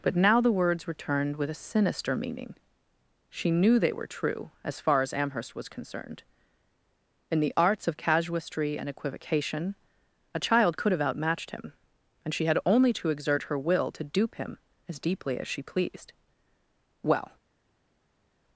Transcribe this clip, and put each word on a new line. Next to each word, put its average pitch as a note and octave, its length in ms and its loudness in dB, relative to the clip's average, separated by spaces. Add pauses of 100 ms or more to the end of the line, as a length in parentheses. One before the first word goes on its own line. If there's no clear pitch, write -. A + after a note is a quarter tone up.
But E3+ 140 0
now G3+ 260 6
the A#3 100 4
words F3 360 0
returned C#3+ 480 -2
with D3 140 -2
a D#3 60 -6
sinister - 600 0
meaning. - 400 -6 (760)
She - 220 -2
knew G3+ 280 6
they F3 140 2
were - 140 -6
true - 440 -4 (120)
as - 160 -6
far C#3 220 4
as C3 120 -4
Amherst C3+ 420 -4
was A#2 140 -8
concerned: - 540 -12 (1040)
in D#3+ 100 2
the D3+ 160 0
arts F3+ 320 2
of D#3 100 -2
casuistry E3 800 0
and C#3+ 100 -6
equivocation D#3 840 -4 (580)
a E3 60 -4
child G#3+ 360 4
could - 160 0
have D#3+ 100 0
outmatched D3+ 500 -2
him, - 220 -12 (520)
and D3+ 80 -2
she D#3+ 120 -2
had D#3+ 200 4
only A#3+ 280 6
to - 180 0
exert D3 320 0
her D3 160 -4
will D3 320 0
to - 120 -8
dupe F#3+ 320 -2
him - 220 -8 (300)
as D3 120 -10
deeply D#3+ 400 -2
as - 80 -8
she - 140 -6
pleased. - 520 -6 (920)
Well! C#3+ 280 0 (1200)